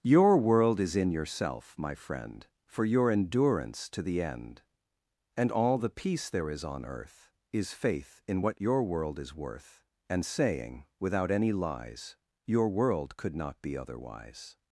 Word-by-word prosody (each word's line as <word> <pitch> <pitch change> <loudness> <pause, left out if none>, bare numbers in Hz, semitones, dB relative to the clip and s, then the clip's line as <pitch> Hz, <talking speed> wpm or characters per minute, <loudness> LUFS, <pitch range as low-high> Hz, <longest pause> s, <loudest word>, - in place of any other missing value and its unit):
Your 185 +10 +9
world 115 - +6
is 95 -2 0
in 95 -2 +3
yourself, 80 -2 -4
my - - -5
friend, - - -10 0.2
For 110 - -2
your 120 +2 +4
endurance 120 +7 +1
to - - -6
the 90 -1 -2
end; - - -7 0.7
And 120 0 +2
all 120 +3 +4
the 115 -3 -2
Peace 175 - -3
there 80 -5 -2
is 75 -2 -7
on 70 -2 -8
Earth - - -13 0.2
Is - - -3
faith 70 - -3
in 95 -1 -1
what 105 +1 -1
your 125 +4 +2
world 80 -6 -3
is - - -10
worth, - - -12 0.3
And 90 -2 -1
saying, 60 0 -2 0.2
without 95 0 0
any 110 +2 +3
lies, 85 -9 -5 0.3
Your 115 -1 +3
world 105 - 0
could - - -6
not 75 -4 -7
be 70 - -6
otherwise." - - -12
95 Hz, 165 wpm, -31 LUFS, 80-115 Hz, 0.7 s, Your